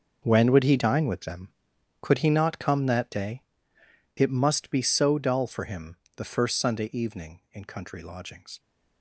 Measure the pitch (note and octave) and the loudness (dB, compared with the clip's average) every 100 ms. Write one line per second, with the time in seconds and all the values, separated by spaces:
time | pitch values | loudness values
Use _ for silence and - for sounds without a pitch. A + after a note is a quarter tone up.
0 | _ _ A#2+ A2+ A#2+ C3+ C3 C3 A2+ C#3 | _ _ 4 6 8 6 6 2 2 2
1 | C#3+ F2+ - F2 F#2 _ _ _ _ _ | 0 -4 -8 -10 -14 _ _ _ _ _
2 | - G3 D#3+ D3+ D#3+ - - C#3+ C3+ A#2+ | 0 2 4 2 0 -2 -2 0 2 0
3 | - G#2 G2+ B2+ _ _ _ _ _ _ | -2 -6 -6 -8 _ _ _ _ _ _
4 | _ - C3+ C3 C#3 D3 - C3+ A#2+ - | _ 0 0 4 0 0 -2 -4 -2 0
5 | C#3+ D3+ C#3 C3 B2 - F2+ F2+ D#2+ E2+ | 2 2 0 -2 -2 -6 -8 -8 -10 -18
6 | _ - A2 - A#2+ - B2+ A2 A2 B2 | _ -12 -6 -2 0 0 -2 -2 -4 -4
7 | A2+ F#2 D#2+ E2 _ G#2 F#2+ - F2+ F#2+ | -6 -6 -12 -16 _ -16 -12 -12 -10 -12
8 | E2+ F2+ F2 D2+ - - _ _ _ _ | -12 -12 -14 -16 -18 -20 _ _ _ _